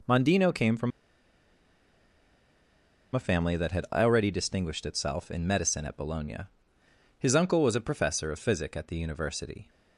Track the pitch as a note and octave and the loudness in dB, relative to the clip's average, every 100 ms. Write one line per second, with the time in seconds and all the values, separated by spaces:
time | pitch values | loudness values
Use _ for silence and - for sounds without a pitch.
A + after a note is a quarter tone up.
0 | - B2+ C3 F#3+ F#3 - A2+ A2+ A#2+ - | 4 4 6 4 4 4 2 2 -2 -6
1 | _ _ _ _ _ _ _ _ _ _ | _ _ _ _ _ _ _ _ _ _
2 | _ _ _ _ _ _ _ _ _ _ | _ _ _ _ _ _ _ _ _ _
3 | _ B2+ - F2 E2+ E2+ E2 F2 - - | _ -4 0 2 2 2 0 -2 -2 2
4 | A#2 A#2 G#2 F2 - F#2+ E2+ - E2 - | 4 4 2 0 -2 -2 -2 -4 -6 -6
5 | D2 D2+ - E2 E2+ G2 F2 - D2 - | -4 -6 -6 -4 0 0 0 -4 -8 -8
6 | D2 D#2+ D2+ A1 - _ _ _ _ _ | -6 -6 -6 -10 -12 _ _ _ _ _
7 | _ _ C3+ C#3 F3+ E3+ C3+ A2 - D3 | _ _ 0 2 2 2 2 0 -4 -2
8 | D2+ - D#2 D2+ - F#2 D2+ - - E2 | -2 -2 -6 -4 -2 -2 -4 -8 -8 -6
9 | E2 D2+ D2+ - - - - _ _ | -6 -4 -6 -6 -10 -12 -18 _ _